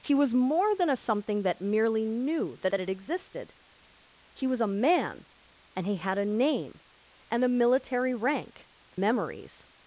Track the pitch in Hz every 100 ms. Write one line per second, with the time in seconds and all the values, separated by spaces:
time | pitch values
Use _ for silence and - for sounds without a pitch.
0 | - 277 277 240 254 320 415 392 339 262
1 | - 208 208 208 185 - 196 214 226 220
2 | 220 226 262 320 175 120 190 196 185 190
3 | 196 359 - 156 - - - - - -
4 | - - - - 262 247 214 196 262 349
5 | 170 73 - - - - - - 180 190
6 | 190 196 202 214 277 254 143 - - -
7 | - - - 240 254 247 240 247 - 247
8 | 254 240 240 285 - - - - - -
9 | 196 240 156 82 - - - -